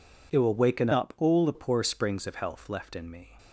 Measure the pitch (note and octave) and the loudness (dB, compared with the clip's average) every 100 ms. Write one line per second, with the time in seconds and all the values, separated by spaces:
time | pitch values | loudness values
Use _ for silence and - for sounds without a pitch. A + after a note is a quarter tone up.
0 | - - - D3 A#2 G#2+ B2 - A#2+ C3+ | -20 -20 -2 2 2 4 2 2 0 0
1 | - - D#3+ E3+ D#3+ - - A#2+ G#2+ - | -2 -2 2 4 2 -2 -2 0 -2 -2
2 | G#2 G2 G2 - F#2 - - G2 - F2 | -2 -2 -8 -6 -8 -8 -10 -10 -8 -14
3 | E2 E2+ F2+ - - | -12 -16 -20 -20 -20